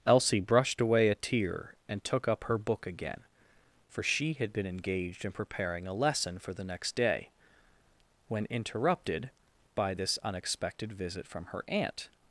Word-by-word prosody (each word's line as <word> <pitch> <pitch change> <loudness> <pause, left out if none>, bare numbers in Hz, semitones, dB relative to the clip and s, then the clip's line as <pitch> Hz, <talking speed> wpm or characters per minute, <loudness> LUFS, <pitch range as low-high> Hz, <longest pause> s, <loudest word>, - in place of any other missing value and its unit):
Elsie 125 -3 +8
brushed 120 +7 +5
away 115 -2 +7
a 105 - +4
tear 105 -6 -1
and 105 -2 -5
took 130 -2 0
up 110 -2 +1
her 115 - +2
book 110 0 -2
again 90 -2 -7 0.7
for - - -5
she 155 +2 +3
had 110 -3 -2
been 105 -3 -1
engaged 90 0 -4
in 100 - -3
preparing 90 -3 -4
a 95 - -6
lesson 100 -8 +2
for 95 - -8
the 100 - -9
next 90 -1 -4
day, - - +2 1.0
when 105 -1 -2
interrupted 130 +5 0 0.5
by 100 -3 +1
this 95 0 +1
unexpected 110 +2 -3
visit 90 -3 -7
from - - -10
her - - -7
aunt. - - -1
105 Hz, 160 wpm, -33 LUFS, 95-115 Hz, 1.0 s, Elsie